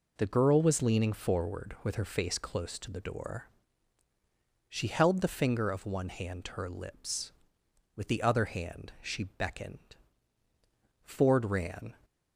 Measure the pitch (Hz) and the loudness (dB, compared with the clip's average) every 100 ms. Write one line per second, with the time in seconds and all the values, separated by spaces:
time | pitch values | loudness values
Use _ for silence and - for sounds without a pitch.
0 | _ - 107 123 135 147 160 - 120 110 | _ -4 0 4 6 8 6 4 4 4
1 | 110 - - 90 85 95 - - - - | 4 2 2 2 2 -6 -10 -6 -4 -2
2 | 95 - 90 - - 95 85 - - 92 | -2 -2 -2 -4 -4 -6 -6 -10 -10 -10
3 | - - - 110 - _ _ _ _ _ | -8 -8 -8 -10 -12 _ _ _ _ _
4 | _ _ _ _ _ _ _ - 113 - | _ _ _ _ _ _ _ -6 -4 4
5 | 165 185 139 - 131 117 104 95 107 95 | 4 4 -2 0 0 2 0 -2 -4 -4
6 | 92 - 90 90 - - 90 92 95 - | -4 -6 -8 -8 -10 -8 -8 -8 -12 -12
7 | - - - _ _ _ _ _ _ - | -6 -6 -6 _ _ _ _ _ _ -10
8 | 101 117 113 117 104 92 85 87 98 - | -2 0 2 2 0 -4 -8 -10 -16 -14
9 | - - 98 _ 95 - 98 95 _ - | -10 -6 -8 _ -8 -6 -12 -14 _ -20
10 | _ _ _ _ _ _ _ _ _ _ | _ _ _ _ _ _ _ _ _ _
11 | - - 135 131 110 98 85 - 110 - | -20 2 4 6 2 -2 -4 -8 -12 -14
12 | _ _ _ | _ _ _